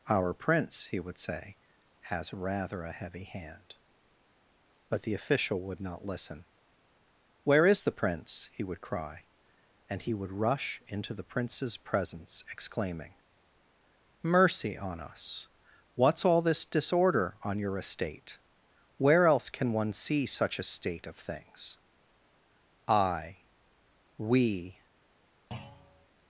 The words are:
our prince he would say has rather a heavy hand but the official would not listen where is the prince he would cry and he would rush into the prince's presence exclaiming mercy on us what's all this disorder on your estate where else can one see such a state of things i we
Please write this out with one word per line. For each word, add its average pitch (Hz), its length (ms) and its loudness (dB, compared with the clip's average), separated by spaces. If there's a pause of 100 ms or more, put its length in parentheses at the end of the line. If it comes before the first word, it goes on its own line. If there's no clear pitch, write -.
our 92 260 2
prince - 520 0
he - 140 -4
would 87 180 -8
say 80 400 -6 (540)
has 85 220 -2
rather 95 500 -4
a 82 80 -8
heavy 90 320 -12
hand 82 540 -16 (1120)
but 104 140 -4
the 110 100 -4
official 101 480 0
would 92 180 -8
not 95 260 -8
listen 90 400 -6 (960)
where 151 220 6
is 196 180 4
the - 140 -2
prince - 560 0
he 104 100 -6
would 92 180 -6
cry 80 460 -8 (640)
and 98 140 -6
he 117 100 -2
would 98 180 -4
rush 110 560 0
into 104 260 -6
the 101 100 -8
prince's 123 520 -2
presence - 760 -4
exclaiming - 680 -6 (1040)
mercy 170 540 4
on 87 240 -8
us - 480 -4 (460)
what's 131 280 4
all 170 180 6
this 165 220 2
disorder 156 800 2
on 104 180 -2
your 98 180 -2
estate - 640 -4 (560)
where 156 300 6
else 151 240 4
can 123 240 -2
one 107 180 0
see 147 340 0
such - 340 0
a - 100 0
state - 380 -2
of 82 100 -12
things - 600 -8 (1120)
i 92 600 2 (680)
we 107 640 0 (1500)